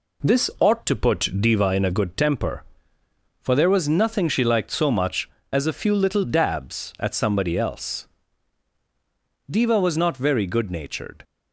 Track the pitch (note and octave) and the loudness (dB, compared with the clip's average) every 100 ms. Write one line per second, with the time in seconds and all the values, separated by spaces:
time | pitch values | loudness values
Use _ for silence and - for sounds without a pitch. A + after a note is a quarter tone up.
0 | _ _ C#3+ B3 - - F#3 A3+ - C3+ | _ _ 2 2 0 0 2 2 -2 0
1 | B2 G2+ - G2+ A2+ G#2+ G2 F#2+ F#2+ F#2+ | 2 0 -2 0 2 2 2 2 0 0
2 | F#2 - D3+ C#3 E2+ - - - _ _ | -2 0 -2 0 -4 -6 -14 -20 _ _
3 | _ _ _ _ - B2+ F3 G3 D3 D#3+ | _ _ _ _ 0 2 4 2 2 0
4 | A3 - E3+ - A#2 A#2 - - D3+ G#2+ | 0 0 -2 0 2 0 -2 -2 0 2
5 | F#2 - - _ _ C#3 C#3+ D3+ G#3 G3+ | 0 -2 -8 _ _ -2 -2 -2 0 2
6 | F#3+ G3+ F3 D#3+ B2 D#2+ C2+ - - - | 2 0 0 2 0 -2 -8 -12 -14 -6
7 | G#2+ - A2 G2+ F2+ F2 A2 - - - | -4 -2 0 2 0 0 -2 -4 -10 -10
8 | - _ _ _ _ _ _ _ _ _ | -12 _ _ _ _ _ _ _ _ _
9 | _ _ _ _ - F3 A#3 A3 F3+ D#3 | _ _ _ _ -4 0 2 2 2 0
10 | E3+ D3 C#3 C3 F#2+ A2+ G2+ E2+ D2 - | -2 0 0 0 0 0 -2 -6 -8 -10
11 | - - - _ _ | -12 -16 -20 _ _